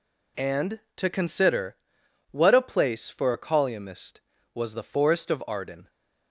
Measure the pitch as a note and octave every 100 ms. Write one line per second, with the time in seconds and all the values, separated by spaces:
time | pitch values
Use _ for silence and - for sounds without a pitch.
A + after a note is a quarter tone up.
0 | _ _ _ - C3+ C3+ F3+ A3 _ -
1 | F#3 F#3+ F3 - F#3+ A#2 F#2+ _ _ _
2 | _ _ _ C#3 E3+ B3 B3+ F#3+ C#3 A2+
3 | - - C3 A#2 - D#3 C3+ A2 G2 F2+
4 | - - _ _ _ A#2 A#2 A2 - C#3+
5 | D3 E3 - C#3+ - G#2 F2+ E2+ F#2+ _
6 | _ _ _